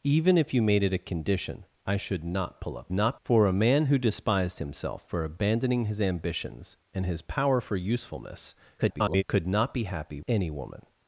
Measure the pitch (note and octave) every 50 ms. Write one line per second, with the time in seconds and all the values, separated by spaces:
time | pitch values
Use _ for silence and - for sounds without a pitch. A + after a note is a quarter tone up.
0 | - C#3+ C#3+ D#3+ D#3+ F3+ F3+ E3+ D3+ - - B2 A2 G#2+ G#2 G2+ G2 F#2+ F#2+ F2+
1 | _ - F2+ E2 D2+ - G2 F2+ - - D2 - - _ _ _ _ - G2+ G2
2 | - - G#2 E2 D#2 E2+ F2+ G2 F2+ - - _ - F2 C2 A#1+ B1+ - F#2 F#2+
3 | G#2+ A#2 - - _ - A#2+ A2+ G#2 G2 F#2 G2 A2 A#2 C3+ D3 D#3 C3+ C#3+ C3
4 | B2+ A2+ - - _ A#2 G#2 F#2+ F2+ F2 - - D2+ C#2+ C#2+ - - C#2 G#1 -
5 | _ _ - E2+ D#2+ D#2 D#2 - G#2 G#2 A2+ A#2 B2+ B2 B2 B2 A#2 G#2+ G#2+ G#2
6 | G#2 F#2 F2+ E2 D#2+ F2 D#2+ - - - A1 A#1+ - - - _ _ _ _ F#2+
7 | F2+ F2 E2+ D#2 - - - C3+ C#3 C#3 C3+ B2 - - G#2+ F#2+ F2+ G2 A#2 A#2+
8 | - - - C2+ A1 G1+ - - - - - _ _ _ _ _ - G#2 - -
9 | G#2+ G2 E2+ G2 F#2+ - - G2 D#2+ F2+ F#2+ G#2 A#2 - - B2 A2 F#2 F#2+ D#2+
10 | D2+ _ D2+ C#2+ D#2 - A#2 G#2 F#2 D#2+ D2+ C#2+ B1+ G1+ G1+ G1+ - _ _ _
11 | _